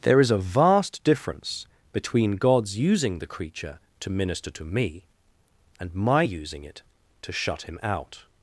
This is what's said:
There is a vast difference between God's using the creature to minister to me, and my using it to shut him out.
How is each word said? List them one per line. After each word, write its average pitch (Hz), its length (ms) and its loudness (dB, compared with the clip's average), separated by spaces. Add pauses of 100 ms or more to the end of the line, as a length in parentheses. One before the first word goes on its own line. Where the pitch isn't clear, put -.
There 123 180 8
is 123 120 6
a 110 60 4
vast 147 640 2
difference - 640 0 (240)
between 104 460 0
God's 117 380 2
using 131 440 0
the - 80 -10
creature 80 520 -10 (200)
to - 100 -8
minister 95 400 -2
to 80 160 -14
me, 87 380 -4 (760)
and 90 140 -10
my 120 300 2
using 78 420 -6
it 73 200 -18 (380)
to - 120 -12
shut - 300 -6
him - 200 -12
out. 98 360 -6 (240)